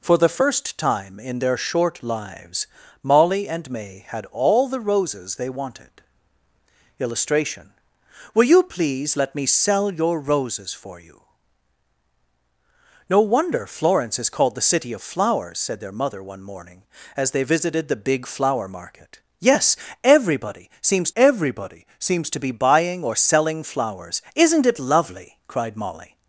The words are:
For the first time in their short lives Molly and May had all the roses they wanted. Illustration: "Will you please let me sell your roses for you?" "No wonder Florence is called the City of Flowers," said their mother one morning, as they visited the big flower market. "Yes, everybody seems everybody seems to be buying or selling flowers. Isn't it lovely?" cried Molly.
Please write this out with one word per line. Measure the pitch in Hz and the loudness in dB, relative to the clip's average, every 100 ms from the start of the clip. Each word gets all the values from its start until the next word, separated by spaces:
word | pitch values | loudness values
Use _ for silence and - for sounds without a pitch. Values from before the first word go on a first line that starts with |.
For | - 170 | 2 4
the | 165 | 4
first | - 277 285 - - | 2 0 0 -6 -4
time | 151 107 98 98 | -2 -2 -6 -14
in | 127 123 | -8 -4
their | 127 127 | -2 -2
short | - 170 170 - | -2 0 0 -2
lives | 117 113 101 87 87 90 - _ - _ | -6 -6 -8 -16 -10 -10 -10 _ -20 _
Molly | 135 147 170 196 196 | 4 6 6 2 -4
and | 165 139 | -8 -6
May | 120 101 95 - | -10 -10 -16 -10
had | 113 101 | -10 -8
all | 113 135 220 269 | 0 2 4 2
the | 254 | -4
roses | 208 202 180 101 92 | 0 0 -2 -8 -12
they | - 127 | -8 -6
wanted. | 131 135 - 64 _ _ _ _ _ _ _ _ _ _ _ | -6 -10 -12 -20 _ _ _ _ _ _ _ _ _ _ _
Illustration: | 127 117 - 151 147 - 78 _ _ _ _ - - | -4 -4 0 0 0 -10 -16 _ _ _ _ -20 -2
"Will | 220 | 2
you | 240 359 | 6 6
please | 359 - 156 131 151 | 6 -2 -2 -2 -4
let | 147 139 | -2 -2
me | 147 | -2
sell | 135 - - 196 202 | 0 0 2 0 0
your | 165 165 170 | 0 -2 0
roses | 139 147 127 107 95 | 0 0 0 -8 -10
for | - 101 87 | -14 -16 -18
you?" | 82 55 _ _ _ _ _ _ _ _ _ _ _ _ _ _ _ _ _ _ _ | -20 -20 _ _ _ _ _ _ _ _ _ _ _ _ _ _ _ _ _ _ _
"No | 190 | 2
wonder | 214 247 359 147 98 | 4 2 0 -4 -6
Florence | - 160 185 117 - | -2 2 2 0 -6
is | 117 | -6
called | - 131 | 0 0
the | 110 - | 2 0
City | - 120 | 0 -2
of | 104 | -10
Flowers," | - 175 214 175 85 - | -8 -2 0 0 -4 -10
said | - 104 | -8 -8
their | 101 | -8
mother | 104 139 98 | -6 -6 -6
one | 95 98 | -14 -14
morning, | 98 95 87 90 _ - - | -14 -14 -16 -20 _ -20 -12
as | - 135 | -4 -2
they | 139 | -2
visited | 131 160 170 160 147 | 0 0 0 -2 -2
the | 120 113 | -4 -2
big | 131 | -2
flower | 123 - 135 131 95 | -4 -2 0 0 -6
market. | 92 87 - - - _ _ | -12 -16 -20 -20 -20 _ _
"Yes, | 208 277 - - - - | 2 4 2 -2 -8 -2
everybody | 247 302 208 139 107 90 - _ | 6 6 6 -2 -4 -12 -20 _
seems | - 190 165 - | 0 0 0 4
everybody | 269 233 147 113 98 - _ _ | 4 4 -4 -4 -12 -14 _ _
seems | - 180 156 | -2 -2 -2
to | 143 | -4
be | 131 | -6
buying | 113 131 151 175 180 | 0 4 4 4 -4
or | 139 | -4
selling | 110 - 156 160 156 | 0 4 4 2 -4
flowers. | 151 139 113 95 87 - - - | -6 -4 -4 -6 -10 -10 -6 2
Isn't | 330 320 247 | 4 6 2
it | 233 | 0
lovely?" | 131 156 143 90 90 _ - | 2 2 2 -10 -18 _ -8
cried | 127 113 107 | -4 -4 -6
Molly. | 101 87 90 _ | -8 -10 -18 _